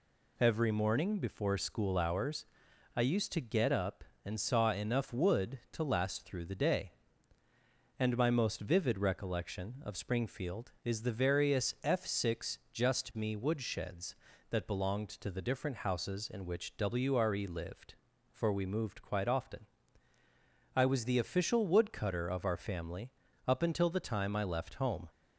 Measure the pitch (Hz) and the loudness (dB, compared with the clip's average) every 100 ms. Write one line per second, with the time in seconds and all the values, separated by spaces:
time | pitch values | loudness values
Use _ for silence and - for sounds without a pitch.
0 | _ _ _ _ 120 110 117 107 107 117 | _ _ _ _ 4 4 2 4 2 2
1 | 185 214 120 - 101 98 - - 101 92 | 0 -2 -4 -2 0 0 -2 -2 0 2
2 | 85 90 127 156 - _ _ - _ - | 2 0 -2 -6 -12 _ _ -20 _ -2
3 | 127 190 - 165 120 110 123 123 92 - | 0 0 -2 -6 -2 0 2 2 -2 -6
4 | - _ 101 107 - 120 113 98 104 127 | -20 _ -8 -4 0 2 2 2 0 -2
5 | - 120 185 123 95 131 _ - 156 95 | -2 0 2 2 0 -6 _ -6 0 0
6 | 92 - - 90 85 95 147 113 90 _ | 0 -4 -8 -8 -6 0 0 0 -4 _
7 | _ _ _ _ _ _ _ _ _ - | _ _ _ _ _ _ _ _ _ 0
8 | 127 120 120 120 113 - 104 180 156 101 | 2 4 4 6 2 0 2 2 2 2
9 | 98 90 95 87 - - 95 131 - 95 | 2 2 -2 -4 -4 -6 -8 -6 -8 -8
10 | - 123 113 - 90 98 123 - 123 113 | -2 0 0 -4 -6 -6 -10 -8 -4 -2
11 | 117 110 131 143 147 135 - - 143 175 | -2 2 2 4 4 2 0 -4 0 0
12 | - - 117 120 - - _ - 127 127 | -2 -2 0 -2 -6 -10 _ 0 0 0
13 | - 110 107 107 127 160 120 - 82 85 | -4 -4 -4 -2 -2 -2 -4 -6 -6 -8
14 | - - - - _ 113 - 98 95 101 | -14 -14 -20 -20 _ -4 -2 -2 0 0
15 | 104 - 104 90 92 131 151 120 98 90 | -4 -6 -6 -4 -4 -4 -4 -4 -2 -2
16 | - 98 110 101 90 87 - - 101 120 | -2 -6 -6 -8 -4 -6 -6 -2 0 0
17 | 135 131 110 101 98 85 82 - - - | 2 2 2 2 -2 -4 -6 -10 -20 -20
18 | _ _ _ - 110 98 95 107 110 - | _ _ _ -2 0 2 0 0 -2 -6
19 | - 101 101 127 - - - _ _ _ | -4 -2 0 -2 -4 -16 -16 _ _ _
20 | _ _ _ _ _ _ _ - 131 131 | _ _ _ _ _ _ _ 2 2 2
21 | 113 123 113 180 175 240 196 190 214 - | 2 2 2 0 2 2 6 4 4 -2
22 | 104 87 87 90 95 87 - 90 82 90 | -2 0 0 0 0 -2 -2 -4 -4 -6
23 | 127 _ _ _ - 131 170 160 175 175 | -10 _ _ _ -2 0 0 2 0 0
24 | - 107 98 104 101 85 - - 131 85 | -2 -2 0 0 0 -2 -4 -4 -2 -2
25 | 85 _ _ | -8 _ _